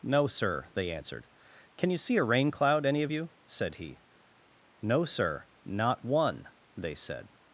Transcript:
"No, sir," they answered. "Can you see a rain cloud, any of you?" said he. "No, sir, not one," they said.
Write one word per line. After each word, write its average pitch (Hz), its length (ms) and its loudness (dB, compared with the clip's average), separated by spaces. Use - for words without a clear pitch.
"No, 143 220 4
sir," 90 500 -2
they 90 180 -2
answered. 73 340 -8
"Can 180 140 2
you 180 60 0
see 240 200 0
a 160 80 4
rain 131 280 4
cloud, 143 340 2
any 147 160 2
of 151 100 -2
you?" 156 200 -4
said 82 300 -4
he. 76 240 -12
"No, 131 240 2
sir, 82 400 -2
not 110 400 -2
one," 131 460 0
they 85 180 -6
said. - 340 -8